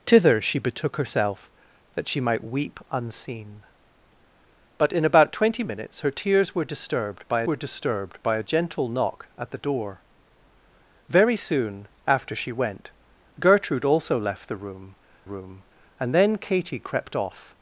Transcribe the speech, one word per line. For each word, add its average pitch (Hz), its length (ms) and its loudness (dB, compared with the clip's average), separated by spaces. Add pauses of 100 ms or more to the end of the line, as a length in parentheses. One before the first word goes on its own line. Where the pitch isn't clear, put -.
Thither 165 360 8
she - 180 -2
betook - 380 -4
herself, 104 520 -2 (460)
that - 140 -4
she 147 100 -2
might 120 240 0
weep 139 360 -6 (120)
unseen; 113 680 -8 (1160)
but 147 120 4
in 160 140 0
about 151 260 6
twenty 226 320 0
minutes 110 360 -8
her 147 100 0
tears 196 460 0
were 160 100 -2
disturbed 117 640 -4
by 117 160 2
were 151 100 -2
disturbed 110 680 -6
by 110 140 0
a 110 60 -4
gentle 160 440 -2
knock 117 400 -4 (100)
at 123 140 -8
the 127 60 -10
door. 113 420 -6 (1080)
Very 208 260 6
soon 104 500 -2 (220)
after 135 260 2
she - 180 -6
went, 113 400 -4 (480)
Gertrude 180 440 4
also 143 340 2
left 101 300 -4
the 117 80 -6
room 95 400 -14 (280)
room, 95 400 -12 (380)
and 127 120 -2
then 202 240 4
Katie 185 440 -4
crept - 340 -6
off. 101 360 -6 (100)